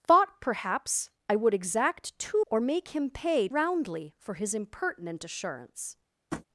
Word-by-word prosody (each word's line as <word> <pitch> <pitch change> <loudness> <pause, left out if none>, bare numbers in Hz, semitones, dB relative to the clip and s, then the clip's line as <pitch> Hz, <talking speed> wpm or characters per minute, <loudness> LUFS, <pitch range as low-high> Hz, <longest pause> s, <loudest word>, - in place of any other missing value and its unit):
'Thought, 390 +3 +7
perhaps, - - 0 0.2
I 205 - +5
would 225 +1 +4
exact 210 - 0
too; 430 0 +2
or 220 - +2
make 300 +9 0
him 290 -3 -2
pay 315 - +1
roundly 295 - -1
for 205 - -8
his 210 +2 -1
impertinent 200 - -5
assurance. 170 - -7
235 Hz, 135 wpm, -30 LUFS, -, 0.2 s, Thought